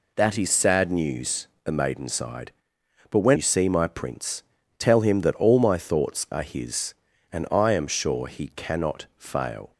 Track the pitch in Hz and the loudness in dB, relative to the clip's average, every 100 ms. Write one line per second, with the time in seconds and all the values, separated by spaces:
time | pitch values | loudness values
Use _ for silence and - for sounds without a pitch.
0 | _ - 107 104 92 - 101 92 90 87 | _ 0 0 2 -2 2 4 4 2 0
1 | 78 62 64 - - _ - 76 67 64 | -2 -4 -6 -8 -10 _ -6 -2 -2 -4
2 | 64 - 60 62 58 _ _ _ _ _ | -8 -8 -8 -10 -14 _ _ _ _ _
3 | _ 107 104 143 - 95 95 87 85 - | _ 2 6 4 4 2 2 2 0 -4
4 | 64 58 - - _ _ _ _ - 117 | -10 -8 -10 -10 _ _ _ _ 4 4
5 | 107 98 82 - 107 123 117 87 - 80 | 4 4 2 2 4 6 4 2 0 -2
6 | 69 - - 78 76 - 60 - - _ | -2 -4 -8 -8 -6 -8 -6 -8 -8 _
7 | _ _ _ 85 - 98 110 98 73 - | _ _ _ -8 0 2 2 2 -2 -4
8 | 80 62 64 - 73 - - 82 80 - | -2 -2 -6 -8 -10 -10 -6 -2 -2 -6
9 | - _ - 69 64 53 50 | -14 _ -6 -4 -4 -8 -14